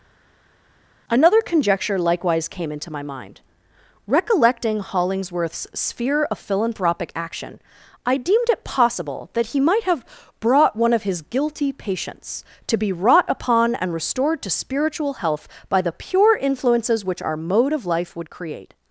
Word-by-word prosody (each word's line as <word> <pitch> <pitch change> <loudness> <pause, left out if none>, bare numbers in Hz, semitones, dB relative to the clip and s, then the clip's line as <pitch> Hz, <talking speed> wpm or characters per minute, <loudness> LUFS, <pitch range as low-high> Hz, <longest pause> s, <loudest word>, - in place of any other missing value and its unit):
Another 330 - +6
conjecture 205 - +1
likewise 170 -1 +1
came 165 -5 -6
into 150 +3 -8
my 145 -1 -6
mind. 140 -3 -11 0.7
Recollecting 235 - +3
Hollingsworth's 180 -3 -3
sphere 285 +5 0
of - - -5
philanthropic 195 -4 -1
action, 165 0 -7 0.4
I 255 +2 +2
deemed 430 - +1
it 470 - +1
possible 180 - 0
that 235 -1 0
he 275 +4 -1
might 385 +11 +3
have 345 -10 0 0.4
brought 255 +3 +5
one 235 +1 +2
of 230 - +2
his 190 -4 -2
guilty 280 - -2
patients, 195 -8 -6 0.2
to 225 - +2
be 210 -2 -1
wrought 220 - +5
upon 235 -1 +2
and 185 -2 -3
restored 265 - -1
to 195 - -5
spiritual 290 - -1
health 155 - -3 0.2
by 190 - +3
the 175 -3 -3
pure 410 - +4
influences 240 -5 +1
which 185 -1 -4
our 155 - -2
mode 205 - +1
of 265 -12 -3
life 170 0 -2
would 170 -2 -8
create. 165 -4 -11
225 Hz, 150 wpm, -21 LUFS, 175-275 Hz, 0.7 s, Another